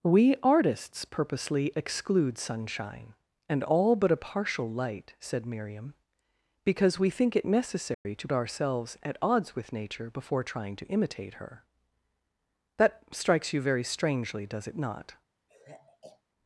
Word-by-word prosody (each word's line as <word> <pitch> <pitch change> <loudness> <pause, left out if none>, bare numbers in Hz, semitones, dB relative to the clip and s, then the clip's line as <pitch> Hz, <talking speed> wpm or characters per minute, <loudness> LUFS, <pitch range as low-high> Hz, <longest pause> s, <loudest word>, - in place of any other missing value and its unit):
"We 210 +10 +8
artists 290 +5 +3
purposely 145 -1 -2
exclude 155 - 0
sunshine, 110 -1 -7 0.3
and 145 -4 0
all 185 +9 +5
but 195 -5 +3
a 160 - +5
partial 200 - -3
light," 110 -5 -6
said 120 -3 -5
Miriam, 110 +3 -9 0.7
"because 190 -2 +4
we 190 0 +3
think 245 +2 +2
it - - +3
necessary 190 - -1
to - - -9
ourselves 125 -1 -2
at 145 -2 -5
odds 230 -6 +2
with 125 -3 -8
Nature 115 0 -7
before 130 +2 -3
trying 100 -4 -7
to - - -12
imitate 205 +2 -2
her. - - -15 1.1
That 220 0 +4
strikes 165 -4 +2
you 150 - +1
very 130 -2 +1
strangely, 120 - -2
does 105 0 -8
it - - -10
not? - - -7
140 Hz, 135 wpm, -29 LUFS, 115-190 Hz, 1.1 s, We